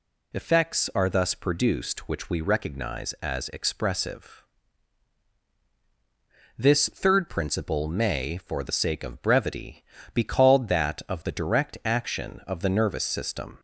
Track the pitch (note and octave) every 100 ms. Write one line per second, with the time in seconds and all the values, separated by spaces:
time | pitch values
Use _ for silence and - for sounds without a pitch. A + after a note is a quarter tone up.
0 | _ _ _ A#2 - E3 E3 - - G#2
1 | F#2+ F#2 F2+ - - F2 B2 C#2 - -
2 | - D2+ - E2+ E2 G#2+ D#2+ C2+ A#1 A1
3 | G#1+ - D2+ C2 - - - - G#2 F2+
4 | - - - - _ _ _ _ _ _
5 | _ _ _ _ _ _ _ _ _ _
6 | _ _ _ _ _ - C3 D3 - -
7 | F#3+ G3 E3+ - D#2 - D#2 D#2 D#2 F2+
8 | A2+ C#2+ C2+ F2+ - D2 C2+ - F2 D#2
9 | B1+ A#1 G#2+ B2+ F#2+ B1 A1 - _ -
10 | - - A2 - C3 C3+ A2 E2+ D2+ -
11 | - F2+ - - D#2+ A#2 D3+ - A2 A#2
12 | - - - - - F2 F#2+ F#2+ A2 C#2+
13 | - - - - G#1 A#1